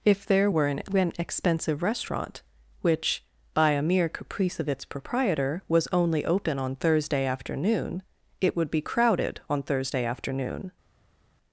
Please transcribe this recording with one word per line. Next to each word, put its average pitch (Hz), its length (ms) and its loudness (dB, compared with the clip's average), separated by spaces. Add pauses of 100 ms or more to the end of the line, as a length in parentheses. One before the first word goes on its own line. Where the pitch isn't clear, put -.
If 202 220 2
there 196 240 4
were 156 200 2
an 139 140 0 (140)
an 185 240 4
expensive 165 640 0
restaurant - 580 -4 (400)
which - 440 0 (280)
by 156 180 4
a 147 120 2
mere 175 240 2
caprice - 500 -4
of 151 120 -2
its - 160 -4
proprietor 160 800 -2
was 165 240 2
only 170 320 2
open 165 340 0
on 131 200 -4
Thursday 151 480 2
afternoon, 139 800 -2 (360)
it 185 160 2
would 165 160 0
be 160 80 0
crowded 208 720 0
on 143 120 0
Thursday 135 440 -2
afternoon. 131 680 -4 (840)